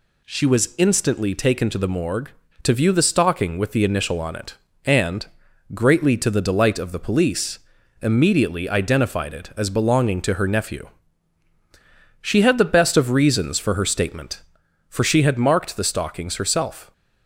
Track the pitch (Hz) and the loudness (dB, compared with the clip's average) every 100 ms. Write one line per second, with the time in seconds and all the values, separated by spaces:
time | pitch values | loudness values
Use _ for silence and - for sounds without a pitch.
0 | _ _ _ - 143 123 - - 190 196 | _ _ _ -2 2 2 0 0 2 2
1 | 151 110 104 95 135 127 113 101 95 92 | 0 0 -2 0 0 0 -2 0 -2 -2
2 | 85 104 143 _ _ _ - 120 175 180 | -4 -6 -8 _ _ _ -2 2 2 2
3 | - - 175 170 87 85 104 113 101 101 | 2 2 2 0 -4 -2 -2 0 0 0
4 | - 87 82 82 - - _ _ - 139 | -2 -4 -4 -10 -16 -20 _ _ 0 2
5 | 85 98 - _ _ _ _ 104 120 160 | 2 -4 -10 _ _ _ _ 0 2 4
6 | 147 113 117 104 92 95 113 101 87 87 | 2 0 0 0 0 2 2 0 -8 -8
7 | - 139 165 85 - - _ _ _ _ | -4 0 0 -2 -8 -10 _ _ _ _
8 | 113 110 175 180 92 87 87 104 98 135 | -2 2 2 2 0 -2 -4 -2 0 0
9 | 120 87 73 73 - - 101 104 110 127 | 0 -2 -8 -10 -14 -6 -4 -2 0 2
10 | 120 92 - 98 98 107 - 67 - _ | 0 -2 -2 -2 -2 -2 -4 -12 -14 _
11 | _ _ _ _ _ _ _ _ _ _ | _ _ _ _ _ _ _ _ _ _
12 | _ _ - 208 226 247 180 175 165 165 | _ _ 0 4 4 4 4 4 4 2
13 | 123 131 147 110 73 - - 95 95 - | 4 4 4 2 -2 -4 -2 -2 -2 -2
14 | 85 85 67 - - _ _ _ _ - | -4 -6 -14 -16 -18 _ _ _ _ -2
15 | 123 160 147 120 127 175 - - - 95 | 2 4 2 2 2 2 -2 -6 -4 -4
16 | 80 - 85 - 98 165 139 - - _ | -6 -8 -8 -6 -2 -2 -4 -10 -20 _
17 | _ _ | _ _